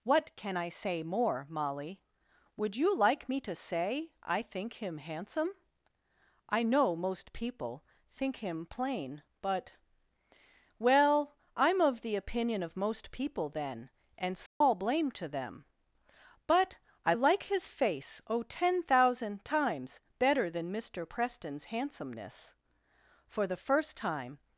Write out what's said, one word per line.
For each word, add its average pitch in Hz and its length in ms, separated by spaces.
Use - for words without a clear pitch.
What 302 320
can 190 220
I 175 120
say 170 340
more, 165 460
Molly? 151 520
would 208 180
you 349 200
like 233 340
me 269 100
to 196 160
say 208 580
I 180 180
think - 400
him 175 160
handsome?" 170 560
"I 226 140
know 226 320
most 180 380
people 151 520
think 269 280
him 165 280
plain, 165 600
but" 190 360
"Well, 285 560
I'm 359 240
of 269 180
the 220 160
opinion 226 480
of 165 140
most 208 340
people 226 380
then, 131 400
and 185 200
small - 380
blame 247 360
to 175 160
them. 135 380
But 370 300
I 170 80
like 277 300
his 392 240
face - 600
oh, 233 160
ten 359 400
thousand 247 600
times 202 560
better 254 320
than 170 220
Mister 190 340
Preston's 160 600
handsomeness!" 139 880
For 208 200
the 175 100
first 294 400
time 147 420